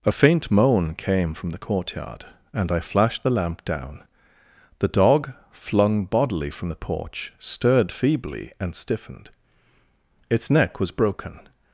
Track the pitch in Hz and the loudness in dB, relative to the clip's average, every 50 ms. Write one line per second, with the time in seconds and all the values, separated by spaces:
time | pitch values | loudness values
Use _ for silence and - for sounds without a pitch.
0 | _ 110 - - - 147 170 165 - - 104 101 113 135 127 98 85 78 80 - | _ -2 2 4 4 4 4 2 0 2 4 4 6 6 4 2 2 0 -4 -6
1 | - - 95 95 87 80 78 - - 85 80 85 - - 107 92 87 - - 82 | -2 0 0 0 0 -2 -4 -6 -8 -8 -8 -8 -6 -4 -4 -4 -4 -6 -10 -10
2 | - - 58 - - - - _ _ _ - 123 92 85 87 85 - - - 98 | -10 -10 -12 -16 -18 -20 -20 _ _ _ -4 -4 -2 0 -2 -2 -4 0 2 2
3 | 107 117 - - _ 139 123 107 87 85 80 - _ - 82 73 65 69 73 - | 2 2 0 -2 _ 0 0 0 -2 -2 -6 -6 _ -6 -6 -4 -6 -12 -14 -16
4 | - _ _ _ _ _ _ _ _ _ _ _ _ _ _ _ - 95 - 98 | -18 _ _ _ _ _ _ _ _ _ _ _ _ _ _ _ -4 0 2 4
5 | 95 110 139 151 143 135 127 _ _ _ _ - - - - 101 101 104 107 107 | 6 6 6 4 0 -6 -16 _ _ _ _ -20 -8 0 2 4 4 4 2 0
6 | 95 90 - 113 - 120 101 80 73 73 - - - 85 80 - - - 85 80 | -2 0 0 0 2 0 -2 -4 -4 -6 -6 -6 -6 -6 -6 -6 -6 -6 -6 -6
7 | 80 80 - - - - _ _ - - - - - 120 131 127 104 - - - | -6 -10 -12 -12 -14 -14 _ _ -8 -6 -6 0 2 4 4 4 2 0 -2 0
8 | - 139 156 147 - 78 67 53 50 - - _ 98 87 80 - - - 110 104 | 0 0 0 0 -4 -8 -10 -10 -12 -12 -8 _ -6 -6 -6 -8 -4 -4 -6 -6
9 | - - 64 - - - _ _ _ _ _ _ _ _ _ _ _ _ _ _ | -6 -16 -18 -18 -20 -20 _ _ _ _ _ _ _ _ _ _ _ _ _ _
10 | _ _ _ _ _ _ 117 113 - - 139 156 117 - - - 98 87 - - | _ _ _ _ _ _ -2 -2 2 2 4 4 4 2 0 -4 -4 -4 0 0
11 | 113 104 95 - - 90 80 - - - _ _ _ _ | 0 0 0 -4 -12 -16 -16 -18 -20 -20 _ _ _ _